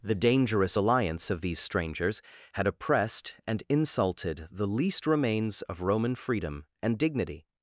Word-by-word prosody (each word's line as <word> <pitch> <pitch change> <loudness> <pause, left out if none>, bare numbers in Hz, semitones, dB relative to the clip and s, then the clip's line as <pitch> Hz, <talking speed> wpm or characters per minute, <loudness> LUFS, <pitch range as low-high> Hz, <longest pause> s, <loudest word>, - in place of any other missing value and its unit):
The 110 +2 0
dangerous 110 -4 +3
alliance 100 -6 +2
of 95 -5 -2
these 85 -3 -2
strangers 80 -6 -1 0.3
had - - -1
oppressed - - +1
and 110 -1 -3
insulted 95 - +1
the 100 +3 -3
least 140 - 0
remains 110 -9 +1
of 90 - -10
Roman 110 +7 +1
freedom 85 - -4 0.2
and 115 +2 0
dignity. 120 - -1
105 Hz, 140 wpm, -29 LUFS, 90-120 Hz, 0.3 s, dangerous